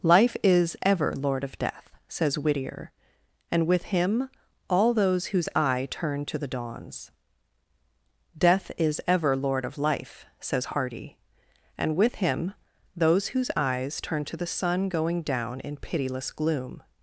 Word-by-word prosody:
Life 185 +8 +7
is 175 -3 +5
ever 190 -5 +3
Lord 135 -1 -1
of 135 - -7
Death," - - -5 0.2
says 150 -2 0
Whittier, 145 -3 -2 0.6
and 165 -1 +2
with 180 0 +3
him 205 +8 +1 0.4
all 205 +6 +5
those 190 -4 +2
whose 180 -5 0
eye 130 -2 +2
turn 145 -3 -3
to - - -3
the 145 - -4
dawns." 120 -2 -8 1.3
Death 180 +4 +4
is 155 -3 +1
ever 160 -7 +4
Lord 135 -1 -1
of - - -7
life," 150 +1 -2
says 125 - -2
Hardy, 130 -5 -5 0.6
and 155 0 -1
with 225 +6 +3
him 185 0 -1 0.4
those 170 +3 +3
whose 255 -1 -1
eyes 130 0 -1
turn 150 -2 -2
to - - -7
the 175 - -4
sun 180 +2 0
going 170 0 -1
down 125 -3 -3
in 145 0 -7
pitiless 130 -5 -3
gloom. 155 -5 -3
160 Hz, 150 wpm, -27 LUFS, 135-180 Hz, 1.3 s, Life